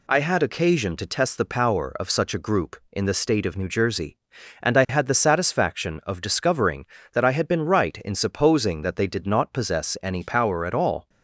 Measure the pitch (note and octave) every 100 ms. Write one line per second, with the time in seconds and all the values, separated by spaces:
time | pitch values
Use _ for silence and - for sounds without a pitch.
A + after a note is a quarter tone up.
0 | - C#3 D#3 F3+ C3+ - F3 E3+ G2+ D#2+
1 | - - C3 - A2 B2 B2 F#2+ C2+ -
2 | - - G2 F#2+ F#2+ G#2 D#2 - _ -
3 | G2 F#2+ - G#2+ F#2+ F2+ F#2 - A#2 G#2
4 | D2 _ _ - - - - A#2+ C3 C#3
5 | C3+ C3+ D#3 D#3 F3+ - F2 - E2+ D#2
6 | - F#2 G2+ - E3+ E3 F#2+ C#2 C2+ -
7 | - B2 B2 C#3 D#3+ F3 D#3 F#3 F2+ -
8 | - G2 G2+ - D3+ D#3+ A2+ D#2+ F2 F2
9 | G2 F#2+ G2 G#2+ - - A2 E2 - -
10 | F#2+ F#2 E2 A#2+ A#2 E2+ E2+ A#2+ E3+ D2+
11 | _ _